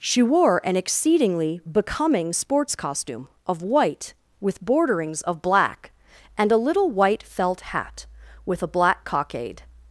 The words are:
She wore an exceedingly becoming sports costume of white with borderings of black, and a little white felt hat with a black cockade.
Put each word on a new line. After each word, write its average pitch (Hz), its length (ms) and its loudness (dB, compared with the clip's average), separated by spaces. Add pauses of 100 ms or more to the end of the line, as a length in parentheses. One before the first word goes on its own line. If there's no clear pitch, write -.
She - 200 2
wore 254 400 4
an 180 120 0
exceedingly 180 840 0 (100)
becoming 202 640 0
sports 277 420 -2
costume 131 540 -8 (200)
of 175 140 -4
white 202 520 0 (260)
with 196 220 -4
borderings 180 640 0
of 170 180 -4
black, 180 500 0 (460)
and 208 160 2
a 226 100 2
little 349 260 2
white 196 320 0
felt - 540 -4
hat - 300 -8 (400)
with 180 180 -2
a 170 40 -4
black 175 400 0
cockade. 120 580 -6 (280)